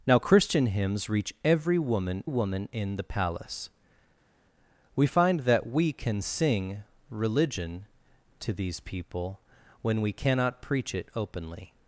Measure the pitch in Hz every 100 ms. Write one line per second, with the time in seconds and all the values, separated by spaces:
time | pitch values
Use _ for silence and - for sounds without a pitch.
0 | - 123 - 202 - 160 123 101 98 101
1 | - 107 - - 151 165 160 175 139 107
2 | 92 92 - 127 98 95 101 113 101 98
3 | - 104 87 85 - - - _ _ _
4 | _ _ _ _ _ _ _ _ _ -
5 | 139 175 180 175 123 117 - 135 170 -
6 | 120 104 - - 156 107 95 104 - _
7 | _ 110 110 120 156 98 85 87 101 _
8 | _ _ _ _ - 98 92 85 - 92
9 | - 90 90 98 _ - - - 117 110
10 | 107 - 139 127 123 - - 139 - 92
11 | - 117 104 90 82 80 92 _